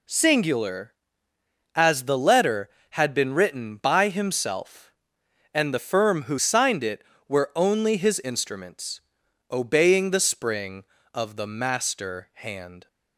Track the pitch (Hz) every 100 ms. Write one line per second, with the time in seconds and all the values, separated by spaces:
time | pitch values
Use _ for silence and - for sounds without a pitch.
0 | _ - 320 277 160 123 101 92 104 _
1 | _ _ _ _ _ _ _ - 165 143
2 | 127 135 147 254 170 104 98 _ _ -
3 | 151 139 131 139 196 139 113 107 135 170
4 | 208 185 196 - 110 95 - - _ _
5 | _ _ _ _ _ 151 147 123 - 185
6 | 214 170 127 139 - 220 269 190 110 104
7 | _ _ _ 143 139 160 190 220 220 214
8 | 208 202 131 120 - 101 90 - - -
9 | _ _ _ _ _ 123 117 151 175 190
10 | 190 190 - - 117 104 98 95 _ _
11 | _ - 110 107 104 107 127 127 - -
12 | 95 90 - - 113 98 90 90 _ _
13 | _